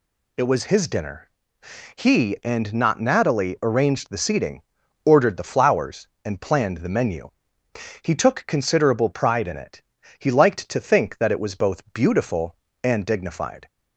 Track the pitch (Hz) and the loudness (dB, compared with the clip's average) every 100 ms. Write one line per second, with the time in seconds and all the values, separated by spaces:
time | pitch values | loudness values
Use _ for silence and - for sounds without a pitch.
0 | _ _ _ - 123 127 - 208 165 - | _ _ _ -4 0 0 2 -2 0 -6
1 | 73 71 _ _ _ _ - - - - | -6 -14 _ _ _ _ -20 -20 -20 -2
2 | 247 254 107 98 117 117 107 113 117 - | 2 4 2 -2 -4 -4 -2 0 0 0
3 | 113 185 175 110 92 - 117 117 143 135 | 0 2 2 0 -2 -2 0 2 2 0
4 | - 98 - 214 85 67 _ _ _ _ | -6 -6 -2 -2 -2 -8 _ _ _ _
5 | - 151 120 90 - 135 139 95 69 - | 6 6 6 -2 -4 2 4 2 -4 -12
6 | - _ 107 101 - 147 104 85 87 104 | -20 _ -10 -8 -2 -2 0 -4 -4 -2
7 | 123 78 58 _ _ _ _ - - - | -2 -4 -12 _ _ _ _ -20 -18 -8
8 | - 156 262 - - 151 - 165 147 117 | -4 2 2 2 -4 -4 0 2 2 2
9 | 110 - 127 117 90 71 - - _ _ | 0 0 0 0 -4 -8 -14 -20 _ _
10 | - - 135 123 185 - - 131 - 208 | -20 -6 0 4 4 2 -8 -8 2 2
11 | 107 - 107 104 104 95 101 92 _ - | 2 -2 -2 0 -4 -2 -2 -2 _ -2
12 | 139 202 - 87 82 _ _ _ 127 113 | 0 0 -2 -6 -6 _ _ _ -2 -2
13 | 98 104 90 - 67 50 - _ _ | -2 -4 -4 -8 -10 -10 -20 _ _